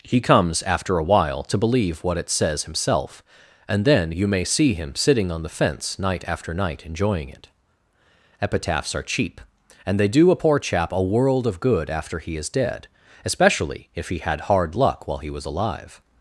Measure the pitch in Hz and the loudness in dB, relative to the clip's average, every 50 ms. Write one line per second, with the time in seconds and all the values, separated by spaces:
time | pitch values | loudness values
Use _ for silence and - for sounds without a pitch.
0 | - - - 127 113 - 147 113 90 85 82 - - 92 87 85 - - 95 85 | -2 0 0 0 4 6 6 6 6 2 -2 -4 -2 0 -2 -2 0 0 0 0
1 | 78 80 101 101 82 73 67 69 71 - - 101 113 113 123 131 104 87 80 - | 4 4 4 4 4 2 -2 -6 -4 -4 -2 0 2 2 2 2 0 0 -2 -2
2 | - 90 87 85 80 - - - 107 82 76 71 - 80 78 - - 143 117 71 | -4 -4 -4 -4 -4 -4 -2 0 0 0 0 -4 -6 -6 -6 -4 -2 0 0 0
3 | 65 - - - _ _ _ - - _ _ _ _ - 98 101 104 139 151 113 | -2 -4 -14 -20 _ _ _ -20 -20 _ _ _ _ -2 -2 2 4 4 4 4
4 | 85 80 82 87 101 101 101 92 87 - - - 156 139 95 80 82 69 69 - | 2 0 -2 -2 0 2 2 0 0 -2 0 2 2 2 2 0 -6 -8 -6 0
5 | - 151 139 117 95 90 82 82 80 78 - - 151 95 69 - - - - - | 2 2 4 4 2 0 -2 -6 -6 -8 -2 -2 -2 -2 -2 -4 -10 -10 -8 -4
6 | 95 95 92 85 - - 82 - - - 82 90 98 85 73 - - 76 80 80 | -2 -2 -2 -2 -4 -6 -6 -6 -6 -6 -4 -4 -4 -4 -4 -8 -10 -12 -4 -2
7 | 101 107 104 82 71 64 62 - - _ _ _ _ _ _ _ _ _ _ _ | 0 0 0 -2 -4 -8 -14 -18 -20 _ _ _ _ _ _ _ _ _ _ _
8 | _ _ _ _ _ _ _ _ 101 101 - 95 - - 82 69 - - - 78 | _ _ _ _ _ _ _ _ -4 -2 -2 -2 -2 -2 -2 -2 -2 -4 -6 -6
9 | 76 - - - 110 87 _ - - _ _ _ _ _ - _ - - 98 101 | -6 -4 -2 -2 -2 -4 _ -14 -20 _ _ _ _ _ -20 _ -4 -2 2 2
10 | 104 101 104 147 170 185 170 - - 160 147 139 - - - 87 85 - 87 95 | 2 4 6 6 6 6 6 4 4 2 2 2 0 0 0 0 0 0 0 0
11 | 95 92 104 120 131 135 131 131 117 117 95 87 - 131 117 85 76 69 78 78 | 0 2 2 2 2 2 2 2 0 -2 -4 0 2 2 2 2 0 -2 -4 -6
12 | - - - 82 - - 80 78 73 - - 135 123 - - - - - _ _ | -6 -6 -8 -8 -6 -6 -6 -6 -6 -4 -2 -2 -2 -2 -4 -6 -12 -18 _ _
13 | _ _ - - - - - - 175 202 - - 90 73 62 - - _ _ 82 | _ _ -20 -8 -6 -6 0 4 4 4 4 2 -4 -4 -6 -10 -12 _ _ -10
14 | 80 - 90 80 - 87 78 76 - - 101 95 87 80 80 107 135 98 - - | -6 -6 -6 -4 -2 -2 -4 -4 0 2 2 2 2 0 0 2 2 2 2 -2
15 | - - 76 69 76 76 71 71 69 76 71 85 107 110 80 - - - - - | -8 -8 -8 -6 -6 -8 -8 -8 -8 -6 -4 -4 -4 -4 -4 -8 -12 -18 -20 -20
16 | _ _ _ _ | _ _ _ _